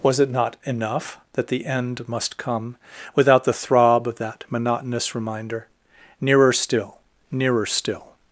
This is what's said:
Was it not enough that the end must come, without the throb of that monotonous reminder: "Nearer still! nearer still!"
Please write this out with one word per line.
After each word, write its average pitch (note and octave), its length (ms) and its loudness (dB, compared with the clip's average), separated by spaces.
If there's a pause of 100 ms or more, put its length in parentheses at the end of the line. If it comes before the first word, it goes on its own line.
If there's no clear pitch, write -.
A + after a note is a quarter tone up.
Was C3 160 2
it C#3 100 4
not B2 260 -2 (100)
enough A#2 520 -6 (160)
that B2 140 -4
the A#2+ 180 -4
end B2 420 -4
must A#2 300 -6
come, A#2 380 -6 (400)
without C3 280 6
the B2 100 2
throb A#2+ 540 4
of A2+ 100 -6
that A2 320 -8
monotonous A#2+ 640 -4
reminder: A2 540 -8 (540)
"Nearer C3+ 320 6
still! G#2+ 440 -4 (340)
nearer B2+ 340 0
still!" - 520 -6 (140)